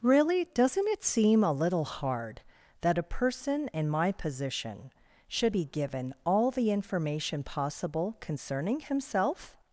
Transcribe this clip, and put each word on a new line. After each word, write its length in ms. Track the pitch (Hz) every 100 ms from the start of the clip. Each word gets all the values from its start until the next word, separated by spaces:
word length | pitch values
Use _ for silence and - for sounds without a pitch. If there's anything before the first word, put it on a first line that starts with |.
Really, 440 | 233 277 302 370 339
doesn't 340 | - 254 392 403
it 160 | 427
seem 400 | - - 214 220
a 100 | 190
little 320 | 139 170 175
hard 560 | 147 - 135 123 113 117 - - - _
that 160 | - 247
a 60 |
person 640 | 247 - 254 - 277 285 285
in 140 | 160 151
my 240 | 151 180
position 800 | 196 160 131 139 - - 101 131 _ _ _ _
should 280 | - 226
be 140 | 185
given 480 | 147 147 139 131 127 -
all 240 | 165 202 247
the 220 | 262 220
information 720 | 202 - 180 151 151 - 147
possible 720 | 139 - 143 - 170 160 185 226
concerning 600 | - 147 - 139 170 294
himself?" 800 | - 277 - 196 208 370 - - _